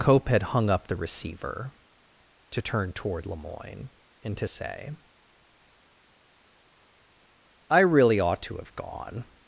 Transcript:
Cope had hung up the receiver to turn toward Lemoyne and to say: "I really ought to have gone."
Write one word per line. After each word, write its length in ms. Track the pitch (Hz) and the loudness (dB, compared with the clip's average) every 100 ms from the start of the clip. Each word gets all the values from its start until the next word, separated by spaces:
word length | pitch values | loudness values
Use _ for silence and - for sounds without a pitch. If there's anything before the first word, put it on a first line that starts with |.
Cope 280 | - 135 - | 6 4 4
had 140 | 113 | 0
hung 240 | 98 127 107 | 2 0 2
up 160 | 92 - | 0 -2
the 80 | |
receiver 760 | 90 85 - - 85 - - 135 - _ _ _ _ _ _ _ | -6 0 -2 -2 -8 -10 -8 -12 -14 _ _ _ _ _ _ _
to 100 | - | -8
turn 360 | - 113 92 | -4 -4 -4
toward 320 | - 104 85 90 | -6 -6 -6 -8
Lemoyne 640 | 82 78 80 - 98 131 _ _ _ | -10 -10 -14 -14 -14 -16 _ _ _
and 140 | 110 104 | -8 -4
to 100 | |
say: 460 | 107 - - 50 120 151 _ _ _ _ _ _ _ _ _ _ _ _ _ _ _ _ _ _ _ _ _ _ _ _ _ _ _ | -2 -4 -6 -10 -12 -14 _ _ _ _ _ _ _ _ _ _ _ _ _ _ _ _ _ _ _ _ _ _ _ _ _ _ _
"I 80 | 165 | 6
really 400 | 190 151 120 104 | 8 8 8 6
ought 240 | 87 87 | 2 0
to 160 | - - | -4 -10
have 180 | - - | -10 -12
gone." 480 | 87 - - 104 - _ | -12 -12 -10 -12 -14 _